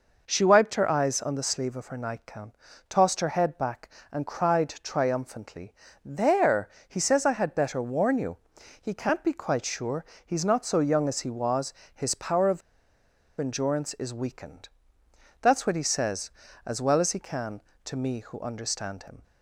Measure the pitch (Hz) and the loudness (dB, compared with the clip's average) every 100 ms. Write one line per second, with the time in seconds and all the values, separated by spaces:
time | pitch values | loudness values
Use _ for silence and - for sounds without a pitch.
0 | _ _ - - 190 202 220 - - 147 | _ _ -6 2 8 8 8 0 2 2
1 | 139 131 147 139 - - 131 127 - 127 | 2 0 -4 -4 -4 -4 -4 -6 -10 -8
2 | 117 113 - 107 104 _ - - _ - | -8 -8 -12 -14 -14 _ -20 -20 _ 4
3 | 185 - 160 180 170 - 131 117 - - | 4 4 -2 2 0 0 -4 -4 -18 -20
4 | - 147 143 - 170 170 151 - - 151 | -10 -8 -8 -2 2 2 0 -6 -6 0
5 | 131 127 131 117 107 87 95 _ - _ | 0 0 -4 -12 -14 -14 -16 _ -20 _
6 | - 143 247 392 330 107 95 - _ 185 | -12 0 2 4 4 2 -2 -18 _ -4
7 | - 269 277 220 175 156 139 131 120 135 | 2 4 2 0 -2 0 0 -2 -2 0
8 | 220 262 98 85 _ - - - - 202 | 2 2 -2 -6 _ -20 -20 -10 -8 -4
9 | - 320 330 - - 131 - - 120 147 | -2 0 -2 -4 -2 -2 -2 -4 -4 -4
10 | - - _ 170 185 240 - 175 147 151 | -8 -20 _ -2 2 0 2 2 4 2
11 | 143 135 131 117 120 127 139 - - - | 2 -2 -6 -2 0 0 -2 -12 -20 -6
12 | 135 - - 175 196 180 _ _ _ _ | -6 -4 0 2 2 0 _ _ _ _
13 | _ _ _ - 135 123 135 147 147 - | _ _ _ -6 -4 -2 0 0 -4 -8
14 | 123 120 127 - 73 87 - _ _ _ | -8 -6 -6 -8 -18 -18 -20 _ _ _
15 | _ _ - _ 233 269 - 165 143 - | _ _ -20 _ 2 4 0 -2 -2 0
16 | 113 95 - - - - - 113 131 147 | 0 -2 -8 -16 -20 -16 -10 -4 2 2
17 | 175 202 - 139 113 104 _ _ - 131 | 2 -2 -6 -6 -6 -10 _ _ -8 -4
18 | 131 120 - 120 120 113 113 - 101 98 | -4 -4 -8 -10 -8 -8 -6 -6 -6 -10
19 | - 92 _ _ | -14 -20 _ _